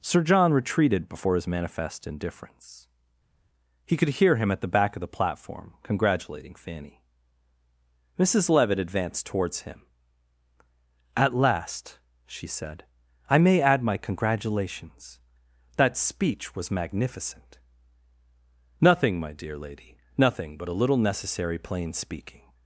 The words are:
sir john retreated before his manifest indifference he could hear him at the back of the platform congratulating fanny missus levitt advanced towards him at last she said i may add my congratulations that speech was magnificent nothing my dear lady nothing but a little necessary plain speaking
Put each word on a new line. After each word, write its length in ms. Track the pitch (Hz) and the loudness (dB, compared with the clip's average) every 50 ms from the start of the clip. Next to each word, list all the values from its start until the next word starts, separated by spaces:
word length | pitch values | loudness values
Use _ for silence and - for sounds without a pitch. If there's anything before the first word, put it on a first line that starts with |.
| - | -4
sir 200 | - - 175 160 | 2 2 2 4
john 280 | 156 190 190 180 170 | 4 4 6 6 6
retreated 560 | 151 135 127 - - - 156 135 104 90 80 | 4 2 2 2 2 4 4 4 4 2 0
before 280 | - 95 - - 95 92 | -6 -12 -2 0 2 2
his 120 | 90 - | 2 0
manifest 600 | - 87 87 87 82 - - 82 80 - - - | -2 -2 -2 -2 -4 -4 -6 -8 -8 -8 -12 -10
indifference 800 | 82 78 73 - 85 - - - - _ _ - - - - - _ _ _ _ _ _ _ _ _ _ _ _ _ _ _ _ _ _ _ _ | -10 -8 -6 -8 -8 -8 -10 -20 -20 _ _ -20 -20 -20 -20 -20 _ _ _ _ _ _ _ _ _ _ _ _ _ _ _ _ _ _ _ _
he 100 | - 170 | -2 2
could 140 | 147 170 147 | 2 2 0
hear 260 | 135 - 196 185 147 | 4 4 4 4 4
him 140 | 110 113 101 | 4 2 0
at 100 | 95 - | 0 -2
the 80 | - 92 | -2 0
back 260 | - 104 101 101 - | 2 2 2 2 0
of 60 | - | -6
the 80 | - - | -10 -10
platform 680 | - - 95 87 - - - - - - - - - _ | -4 -2 -2 -2 -2 -6 -12 -14 -14 -14 -14 -18 -20 _
congratulating 720 | - - 107 90 110 104 92 87 - - 76 73 69 - - | -4 -4 0 2 2 2 2 0 -4 -10 -14 -14 -14 -18 -20
fanny 480 | - - 90 82 78 73 73 - _ _ _ _ _ _ _ _ _ _ _ _ _ _ _ _ _ _ _ _ _ _ _ _ - | -14 -12 -12 -12 -12 -12 -16 -18 _ _ _ _ _ _ _ _ _ _ _ _ _ _ _ _ _ _ _ _ _ _ _ _ 0
missus 320 | 185 185 - 220 - - | 0 2 2 0 2 4
levitt 280 | 160 147 123 101 101 95 | 4 4 4 4 2 -2
advanced 480 | 90 82 95 98 90 85 - - - | -2 -2 -2 -2 -2 -2 -6 -8 -10
towards 360 | - - 98 90 87 - - | -4 -2 -2 -2 -2 -4 -8
him 260 | - - - - _ _ _ _ _ _ _ _ _ _ _ _ _ _ _ _ _ _ _ _ _ _ _ _ _ _ _ | -12 -14 -16 -16 _ _ _ _ _ _ _ _ _ _ _ _ _ _ _ _ _ _ _ _ _ _ _ _ _ _ _
at 180 | - 131 135 | 0 0 2
last 680 | 120 123 135 131 107 85 85 - - - _ - - _ _ _ _ _ _ | 2 2 2 2 2 0 -4 -8 -12 -14 _ -18 -20 _ _ _ _ _ _
she 240 | _ - - - - | _ -14 -12 -12 -10
said 360 | - - - 78 80 87 - _ _ _ _ _ _ _ _ - | -10 -10 -10 -12 -12 -14 -18 _ _ _ _ _ _ _ _ 2
i 100 | 139 156 | 4 6
may 220 | 170 185 185 175 | 6 6 6 4
add 240 | 139 139 139 135 120 | 4 4 4 4 2
my 120 | 113 98 | 0 0
congratulations 1200 | - - - 98 - 117 110 113 104 - 110 107 104 98 87 - - - 80 - _ - - - _ _ _ _ _ _ _ _ _ _ _ _ | 0 -2 -4 -4 0 0 0 0 0 -2 -2 -2 -2 -2 -4 -8 -14 -16 -18 -20 _ -20 -20 -20 _ _ _ _ _ _ _ _ _ _ _ _
that 200 | - 139 123 - | 0 2 2 2
speech 600 | - - - - _ 202 165 104 - - - _ | -2 -6 -6 -2 _ -2 -2 -2 -4 -10 -12 _
was 160 | 98 85 - | -10 -6 -4
magnificent 840 | 101 90 85 82 - 98 123 131 - - - - - - - _ - _ _ _ _ _ _ _ _ _ _ _ _ _ _ _ _ _ _ _ _ _ _ _ _ _ | -4 -4 -4 -4 -2 -4 -4 -4 -4 -10 -12 -12 -12 -14 -20 _ -20 _ _ _ _ _ _ _ _ _ _ _ _ _ _ _ _ _ _ _ _ _ _ _ _ _
nothing 400 | 160 180 175 170 - 113 92 85 | 6 6 6 6 2 0 0 -2
my 120 | 80 78 | -6 -8
dear 240 | 73 - - 78 76 | -10 -12 -12 -10 -10
lady 400 | 73 73 71 71 - - - - _ _ _ _ | -10 -10 -12 -14 -16 -20 -20 -20 _ _ _ _
nothing 400 | - 131 123 - - 85 76 76 | 2 2 2 2 -2 -10 -10 -10
but 120 | 76 87 85 | -10 -8 -6
a 100 | 87 95 | -2 -2
little 180 | 120 127 139 | 0 0 2
necessary 600 | 127 110 104 95 - - - - - 90 85 85 85 | 2 2 0 -2 -4 -8 -8 -6 -4 -4 -4 -4 -6
plain 340 | - - 92 90 85 82 | -6 -6 -6 -6 -6 -6
speaking 580 | 82 - - _ - 78 - - - - _ _ _ _ _ | -8 -10 -10 _ -12 -12 -12 -18 -20 -20 _ _ _ _ _